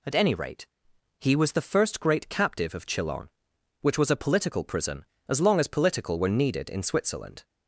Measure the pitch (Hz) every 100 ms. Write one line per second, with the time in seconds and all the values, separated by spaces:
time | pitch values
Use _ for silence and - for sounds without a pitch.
0 | - 143 202 87 65 - - _ _ _
1 | _ _ 135 143 156 - - 196 214 -
2 | 156 156 - - 202 - 82 87 - -
3 | 80 67 60 _ _ _ _ _ 147 143
4 | 147 147 - 190 - - 82 85 78 71
5 | - _ - 135 190 190 143 - 175 -
6 | - 85 92 110 139 80 69 95 92 -
7 | - 69 50 - _ _